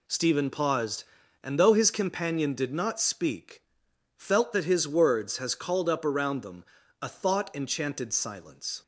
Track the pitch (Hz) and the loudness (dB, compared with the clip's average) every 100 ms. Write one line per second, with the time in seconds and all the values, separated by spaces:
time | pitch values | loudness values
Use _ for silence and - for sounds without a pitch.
0 | _ - 165 143 139 143 147 131 113 - | _ 0 2 2 0 0 0 2 0 -6
1 | - _ _ _ 135 143 196 214 220 - | -12 _ _ _ -4 6 6 8 4 2
2 | 190 - 170 165 147 131 127 151 214 - | -2 -2 -2 0 0 0 -2 -2 -4 -2
3 | - - 170 95 - - _ _ _ _ | -4 0 -2 -2 -10 -20 _ _ _ _
4 | _ _ - 202 233 202 156 180 147 156 | _ _ 0 2 2 -2 0 0 2 4
5 | 156 113 101 - 127 - - 185 170 160 | 4 4 -2 -6 -6 -6 -2 0 0 -2
6 | 156 143 143 139 104 90 - _ _ _ | -2 -2 -2 -4 -8 -14 -18 _ _ _
7 | 139 - 185 196 202 143 135 - 147 139 | -10 -2 0 0 -2 -6 -6 -4 -4 -4
8 | 117 - 117 98 78 67 - - | -4 -4 -4 -8 -16 -12 -10 -10